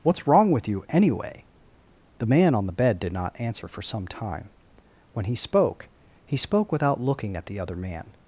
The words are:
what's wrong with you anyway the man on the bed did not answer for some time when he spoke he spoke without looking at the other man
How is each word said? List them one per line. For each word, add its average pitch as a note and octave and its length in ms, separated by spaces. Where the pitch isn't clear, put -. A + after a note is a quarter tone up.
what's - 240
wrong F#3 240
with C3+ 160
you G2 220
anyway D#3 560
the A#2+ 80
man D3 280
on G2+ 140
the F#2 60
bed A2 280
did F2+ 140
not F2+ 260
answer A#2 280
for - 140
some G2 260
time - 440
when G#2+ 120
he A#2+ 100
spoke - 540
he C#3 120
spoke G#3 340
without C#3+ 300
looking B2 340
at E2+ 120
the G2+ 120
other F2+ 160
man F2+ 380